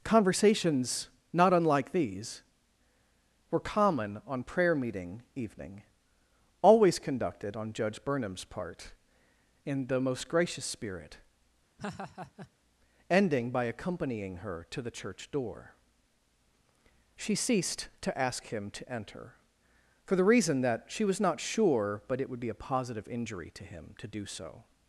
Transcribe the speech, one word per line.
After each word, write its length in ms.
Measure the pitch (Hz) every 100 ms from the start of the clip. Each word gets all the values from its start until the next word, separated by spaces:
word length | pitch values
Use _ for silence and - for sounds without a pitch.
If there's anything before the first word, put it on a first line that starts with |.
Conversations 1040 | - 220 190 175 208 220 175 139 123 - - _ _
not 220 | 165 185
unlike 380 | 175 165 143 -
these 500 | 185 123 92 113 - _ _ _ _ _ _ _ _ _ _ _
were 80 | 165
common 640 | - 214 208 143 104 104
on 180 | - 131
prayer 320 | 123 - 175
meeting 460 | 151 120 98 87 107 -
evening, 480 | 139 110 - 73 98 - _ _ _ _ _ _ _
always 360 | 185 226 196 -
conducted 580 | - 127 98 - 104
on 160 | 110 110
Judge 320 | 107 110 110
Burnham's 400 | - 139 107 92
part, 500 | - - 87 - - - _ _ _ _ _ _
in 240 | - 139 127
the 140 | 131
most 260 | 131 127 -
gracious 380 | 165 175 -
spirit, 520 | - - 110 90 76 - _ _ _ _ _ _ 202 - 208 - 175 - 180 _ _ _ _ _ _
ending 400 | 180 196 139 120
by 140 | 123
accompanying 760 | 120 - 180 180 147 113 95 90
her 300 | 104 85 82
to 120 | -
the 100 | 120
church 400 | - 101 92 -
door. 420 | 143 117 60 62 _ _ _ _ _ _ _ _ _ _ _ _ _ _ -
She 200 | - 202
ceased 520 | - 220 - - - _
to 140 | - -
ask 300 | 127 - -
him 220 | 113 101
to 200 | - -
enter, 440 | 120 98 - 120 _ _ _ _ _ _ _ -
for 100 | 185
the 100 | 185
reason 360 | 240 165 135
that 240 | 127 113 -
she 180 | - 208
was 140 | 185
not 200 | 196 147
sure 640 | - - 208 120 101 101 -
but 140 | 127
it 80 | 139
would 120 | 123
be 80 | 117
a 160 | 101 -
positive 420 | 127 123 107 -
injury 420 | 120 113 95 78
to 100 | -
him 320 | 92 87 80 101
to 80 | 104
do 180 | 107 98
so. 400 | - 82 - _ _